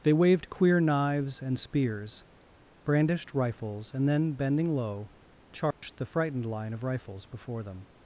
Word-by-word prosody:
They 150 Hz, -, +6 dB
waved 175 Hz, +2 st, +5 dB
queer 180 Hz, -2 st, +5 dB
knives 145 Hz, -4 st, +2 dB
and 130 Hz, -1 st, -2 dB
spears, 110 Hz, -8 st, -2 dB, 0.6 s
brandished 155 Hz, +3 st, +2 dB
rifles, 110 Hz, -5 st, -3 dB
and 135 Hz, +1 st, +2 dB
then, 155 Hz, +2 st, +2 dB
bending 145 Hz, +4 st, +1 dB
low, 105 Hz, -5 st, -5 dB, 0.4 s
charged -, -, -4 dB
the -, -, -4 dB
frightened 155 Hz, -7 st, -2 dB
line 110 Hz, 0 st, -5 dB
of 115 Hz, +2 st, -9 dB
rifles 120 Hz, -7 st, -6 dB
before 120 Hz, -1 st, -9 dB
them. 95 Hz, -2 st, -13 dB
135 Hz, 150 wpm, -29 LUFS, 110-150 Hz, 0.6 s, They